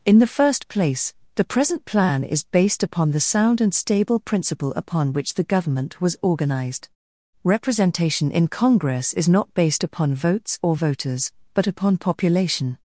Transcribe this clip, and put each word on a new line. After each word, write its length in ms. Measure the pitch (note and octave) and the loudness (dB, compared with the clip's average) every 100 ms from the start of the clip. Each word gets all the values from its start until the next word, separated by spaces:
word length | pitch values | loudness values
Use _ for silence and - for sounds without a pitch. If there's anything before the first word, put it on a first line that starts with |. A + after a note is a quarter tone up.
In 140 | - G#3+ | 6 6
the 100 | A#3+ | 6
first 400 | - C#4+ C4+ - | 2 2 0 -4
place, 460 | G#3 E3 C3 - - - | -2 0 -2 -6 -10 -8
the 100 | - | -4
present 400 | - A#3+ C#4+ F4 | -2 0 0 -2
plan 380 | - G#3+ F#3 C#3 | -2 0 2 0
is 200 | - D#3 | -2 -6
based 380 | - F3+ G3 - | 0 2 2 0
upon 300 | F3+ F3 D#3 | -4 0 0
the 80 | D3 | 0
sound 420 | - G#3+ A3 A#3 | 0 2 2 2
and 100 | A3 | 0
stable 480 | - - G3+ G#3+ A#3 | -2 -2 0 2 -2
principle 540 | - G3+ - D#3 C#3 | 0 -4 -2 -4 -4
upon 380 | - - E3+ C#3 | -4 -4 -2 0
which 220 | C#3 C3+ | -2 -4
the 80 | - | -4
Government 580 | E3 F#3+ E3+ C3 C3 - | 0 0 0 -4 -4 -4
was 160 | F3+ - | -4 -2
organized. 640 | F#3+ D#3 C#3+ C3+ B2+ B2+ - _ _ _ _ _ | -2 0 -2 -2 -6 -10 -16 _ _ _ _ _
Representation 880 | F3+ G#3+ - A3 F#3 E3 E3 - C#3+ | -2 0 0 0 0 2 -2 0 0
in 160 | - E3 | 0 0
Congress 680 | - B3 A#3 D3 B2+ C3 | 2 2 2 2 -4 -4
is 160 | - E3+ | -2 2
not 240 | F#3 - | 2 2
based 300 | - D#3+ - | 0 0 0
upon 320 | D3+ - D3 | -4 -2 -2
votes 420 | C3+ E3+ G3+ - - | 0 0 -2 -4 -4
or 120 | F3 | -2
voters, 600 | D#3 D#3 C#3 C3+ B2+ - - - | 0 -2 -2 -4 -4 -6 -10 -4
but 140 | - G3 | -2 -2
upon 300 | - G3 F#3 | 0 0 0
population. 840 | F#3+ E3 F#3 F3+ F3+ - B2+ B2 _ | -2 -2 0 0 0 -2 -4 -6 _